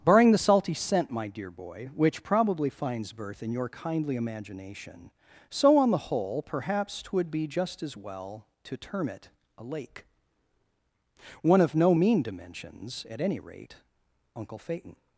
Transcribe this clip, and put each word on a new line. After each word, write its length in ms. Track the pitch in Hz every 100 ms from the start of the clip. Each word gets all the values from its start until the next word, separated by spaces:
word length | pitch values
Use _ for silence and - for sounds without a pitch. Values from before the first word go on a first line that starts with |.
"Barring 280 | - 208 233
the 80 | 208
salty 340 | - 202 185
scent, 380 | 156 - 185 156
my 180 | 117 107
dear 240 | 104 95
boy, 380 | 90 87 87 127
which 300 | 139 156 -
probably 460 | - 208 220 165 143
finds 420 | - 139 117 104
birth 320 | 110 101 101
in 80 | 113
your 160 | 120 123
kindly 480 | - 165 160 147 123
imagination. 960 | 117 110 104 95 95 101 - 87 90 _ _ - _
So, 260 | - 277 294
on 140 | 254
the 180 | 180 -
whole, 340 | 131 95 123
perhaps 600 | - 139 131 202 202 -
'twould 280 | - 190 170
be 180 | 156 156
just 360 | 160 180 -
as 140 | 151 104
well 480 | 98 95 95 107 _ _
to 140 | - 127
term 320 | - 202 139
it 200 | 98 - _ _ -
a 60 |
lake." 420 | 120 151 123 - _ _ _ _ _ _ _ _ _ _ _ _ - -
"One 180 | 160 190
of 160 | 170 156
no 180 | 175
mean 300 | 165 190 220
dimensions, 840 | 113 92 87 - 80 90 110 - 113
at 140 | 113
any 200 | 185 127
rate, 380 | 85 90 - - _ _ _ _ _ 120
uncle 220 | 104 110
Phaeton." 360 | - 170 - - _